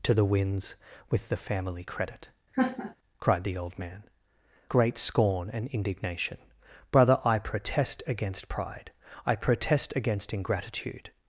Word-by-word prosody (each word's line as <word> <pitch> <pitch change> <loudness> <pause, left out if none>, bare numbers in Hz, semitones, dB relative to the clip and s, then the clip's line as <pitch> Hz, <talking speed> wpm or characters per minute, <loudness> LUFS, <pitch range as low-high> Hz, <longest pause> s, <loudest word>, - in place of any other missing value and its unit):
'To 120 - +4
the 105 -1 +5
winds 100 -1 0 0.4
with - - -1
the - - 0
family 95 -3 -5
credit!' - - -7 0.9
cried 90 - +3
the 95 -2 -3
old 90 +1 -8
man, 90 +3 -10 0.7
great 120 -1 +4
scorn 95 -5 +4
and 115 +2 -5
indignation. 95 - -3 0.5
'Brother, 130 -1 +8
I 115 -2 +4
protest - - 0
against 100 -2 -4
pride. - - -7 0.4
I - - +4
protest 140 +4 +2
against 105 -6 -1
ingratitude. 95 -4 -4
100 Hz, 130 wpm, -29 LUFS, 95-115 Hz, 0.9 s, Brother